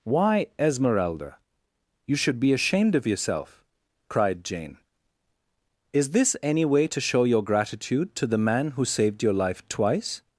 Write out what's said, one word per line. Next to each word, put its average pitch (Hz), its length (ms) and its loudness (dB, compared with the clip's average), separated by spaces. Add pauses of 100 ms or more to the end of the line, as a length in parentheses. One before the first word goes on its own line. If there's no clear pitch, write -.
"Why, 190 440 2 (100)
Esmeralda! 101 800 0 (680)
You 139 80 0
should 143 240 -2
be 135 140 2
ashamed 190 420 2
of 131 100 0
yourself," 95 580 -4 (460)
cried 95 340 0
Jane. 80 340 -10 (1160)
"Is 143 180 0
this 247 300 2
any 156 240 2
way 143 220 2
to 143 140 -6
show 123 240 0
your 113 200 4
gratitude 107 720 -2
to 147 100 -2
the 110 120 0
man 120 340 0
who 127 140 -2
saved 107 360 0
your 107 120 2
life 92 340 -2
twice?" 117 540 -2 (160)